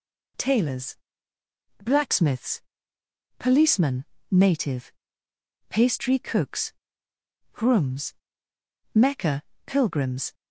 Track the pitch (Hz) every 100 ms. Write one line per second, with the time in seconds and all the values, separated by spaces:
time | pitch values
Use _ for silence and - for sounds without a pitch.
0 | _ _ _ - 254 254 151 131 - -
1 | _ _ _ _ _ _ _ _ 202 285
2 | 285 - 156 131 - - _ _ _ _
3 | _ _ _ _ 254 254 311 - 151 127
4 | - - _ 185 196 165 147 127 - _
5 | _ _ _ _ _ _ _ - 240 -
6 | - 262 - 208 139 - - _ _ _
7 | _ _ _ _ _ - 226 233 135 131
8 | - _ _ _ _ _ _ _ _ 214
9 | 262 277 165 143 _ - - 277 226 151
10 | 131 127 - _ _